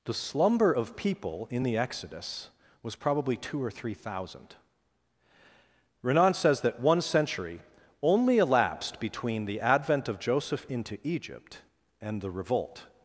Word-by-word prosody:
The 115 Hz, -, -4 dB
slumber 195 Hz, -, +3 dB
of 115 Hz, -6 st, -2 dB
people 185 Hz, -, -4 dB
in 125 Hz, +1 st, -1 dB
the 120 Hz, -4 st, 0 dB
exodus 120 Hz, +2 st, -5 dB, 0.3 s
was 115 Hz, -2 st, -8 dB
probably 145 Hz, 0 st, 0 dB
two 145 Hz, +3 st, -6 dB
or 120 Hz, -, -3 dB
three 110 Hz, +1 st, -8 dB
thousand. 95 Hz, -4 st, -10 dB, 1.5 s
Renan 170 Hz, +9 st, +6 dB
says 150 Hz, -8 st, +3 dB
that 120 Hz, -1 st, 0 dB
one 160 Hz, +7 st, +5 dB
century 150 Hz, -, -1 dB, 0.4 s
only 220 Hz, -, +5 dB
elapsed 125 Hz, -, +2 dB
between 110 Hz, -1 st, -4 dB
the 100 Hz, +2 st, -5 dB
advent 140 Hz, -1 st, +3 dB
of 110 Hz, -4 st, -4 dB
Joseph 145 Hz, +4 st, -1 dB
into 110 Hz, -5 st, -6 dB
Egypt 160 Hz, +2 st, -7 dB, 0.4 s
and 105 Hz, -1 st, -6 dB
the 95 Hz, -1 st, -6 dB
revolt. 95 Hz, -1 st, -4 dB
125 Hz, 140 wpm, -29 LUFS, 110-155 Hz, 1.5 s, Renan